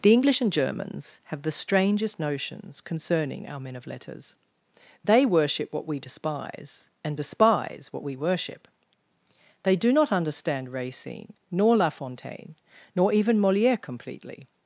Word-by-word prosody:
The 205 +2 +8
English 260 +2 +5
and 225 -5 +2
Germans - - -3
have 150 -2 -9
the 155 - -1
strangest 205 +5 +1
notions 145 -2 -5
concerning 165 -3 -3
our 145 - -9
men 130 -1 -11
of 125 - -13
letters: 60 - -11 0.7
they 240 +6 +6
worship 160 - +2
what 150 - -5
we 150 -3 -4
despise, 140 +1 -8
and 150 -2 -4
despise 150 +2 +1
what - - -9
we 140 -2 -6
worship; 170 +6 -3 0.9
they 190 -1 +4
do 235 +7 +3
not 300 -5 +4
understand 150 -6 -1
Racine 130 - -8 0.2
nor 215 +6 +5
La 175 -6 +4
Fontaine, 155 - -12 0.4
nor 185 +2 +4
even 210 +1 +3
Molière 205 +4 +4
completely. 125 -7 -13
170 Hz, 145 wpm, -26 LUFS, 145-210 Hz, 0.9 s, The